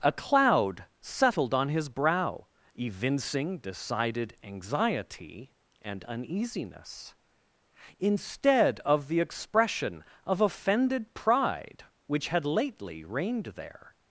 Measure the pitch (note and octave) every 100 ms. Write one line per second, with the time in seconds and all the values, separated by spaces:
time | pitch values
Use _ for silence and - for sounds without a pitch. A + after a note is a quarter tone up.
0 | D3 - - C#4 C4+ D3+ G2 F#2 - _
1 | - - C4 F3 B2+ C3 C#3 D#3 D3 B2
2 | D3+ F3+ D#3+ E2 - _ _ - A#2+ F#2
3 | B2 C#3 - C#3 D3+ F3+ G2 F#2 - A2+
4 | A#2 A#2 A2+ - G2+ G2 F#2+ D3 A3+ C3+
5 | F#2+ - D#2+ F#2 C3 _ _ _ G#2 G2
6 | A#2 A#2 B2 F#3 A#3 - G#2 D#2+ - -
7 | - _ _ _ _ _ _ _ - _
8 | G3+ G#3 - - C#4 C4 D#3+ G#2+ - D3
9 | C#3 E3+ E3 - - G#3+ A3+ - A2+ E2
10 | - - - F#3 G#3 - - G#3+ C4 C4
11 | A3 - - B3+ G#3 D2+ - - - _
12 | - D3 - E3+ D3 E3+ C#4 - G2 D#2+
13 | D#2+ A#2+ F#3+ A#3+ C#3+ F2+ D#2 - - _
14 | _